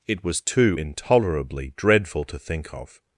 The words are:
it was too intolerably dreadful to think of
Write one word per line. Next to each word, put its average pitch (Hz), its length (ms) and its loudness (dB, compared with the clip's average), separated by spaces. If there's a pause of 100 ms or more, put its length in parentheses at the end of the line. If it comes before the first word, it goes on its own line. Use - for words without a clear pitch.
it 101 160 -4
was 85 180 -4
too 113 400 2
intolerably 76 1000 0
dreadful 101 500 2
to 73 120 -12
think 80 360 -8
of - 260 -14 (180)